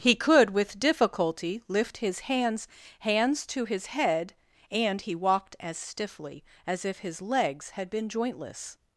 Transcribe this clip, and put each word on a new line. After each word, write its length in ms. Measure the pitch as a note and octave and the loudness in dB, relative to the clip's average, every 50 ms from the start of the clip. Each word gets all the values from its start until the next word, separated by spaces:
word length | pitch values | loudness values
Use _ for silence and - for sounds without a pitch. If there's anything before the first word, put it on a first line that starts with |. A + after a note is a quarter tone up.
He 140 | - B3 A#3 | 6 6 4
could 340 | - - - D#4+ D4 A3+ G3 | 4 6 6 8 8 8 8
with 300 | F#3+ G3+ G3+ - - G3+ | 4 0 0 0 -2 0
difficulty 800 | B3 D4 D#4+ - A#3+ G3 - - F3 D#3+ D#3+ - - E3+ F#3+ A#3 _ | 2 2 4 4 2 2 4 0 0 0 0 -4 -6 -6 -6 -6 _
lift 300 | - F#3 G#3 A#3 - - | -2 0 0 0 0 -4
his 240 | - A#3+ G3 F3+ - | -4 -4 -4 -4 -4
hands 460 | - - C4+ B3+ B3 A#3 A3 A3 - - - - - - - _ | -4 -2 0 0 2 0 -2 -2 -8 -12 -20 -20 -20 -20 -20 _
hands 440 | - A3 G#3 G#3+ A#3 C4 D4 D4 - | -2 0 2 4 4 2 2 0 -4
to 200 | - - C4+ A#3 | -6 -4 -4 -2
his 200 | G3+ G#3+ F#3+ - | -2 -4 -6 -4
head, 480 | - - C#4+ D4 F#3+ D#3+ D#3+ F3 F#3+ - _ _ _ _ _ - _ | -6 -2 0 2 2 2 2 -2 -4 -10 _ _ _ _ _ -14 _
and 300 | G3 A3 A#3 G#3 F#3+ G3+ | -2 0 0 0 0 -2
he 160 | - A3 E3+ | -4 -6 -6
walked 400 | E3+ F#3 F#3+ F#3+ F#3+ F#3+ _ - _ | 0 2 2 2 2 0 _ -18 _
as 180 | - E3+ E3 | -10 -10 -8
stiffly 680 | - - - - - G#3+ G3 - - D3+ C#3+ C#3+ D3 _ _ - - _ - | -8 -12 -12 -6 -6 -8 -8 -8 -12 -14 -12 -12 -14 _ _ -20 -12 _ -4
as 160 | F#3 F3+ - | -4 -2 -2
if 160 | G3 F#3 - | -6 -6 -4
his 200 | - F3+ D#3+ - | -8 -10 -8 -8
legs 500 | F#3 G#3 C4 C4 G3+ D3 C#3 D3 - - | -6 -2 0 0 0 0 -2 -6 -14 -12
had 200 | - G#3 F#3+ F3+ | -10 -10 -8 -6
been 180 | - A3 A3 G#3+ | -4 -6 -6 -4
jointless. 680 | - A3+ A#3 B3+ - - D3+ - - - - - - _ _ _ _ | -2 -2 -2 -2 -4 -8 -12 -12 -12 -14 -14 -16 -16 _ _ _ _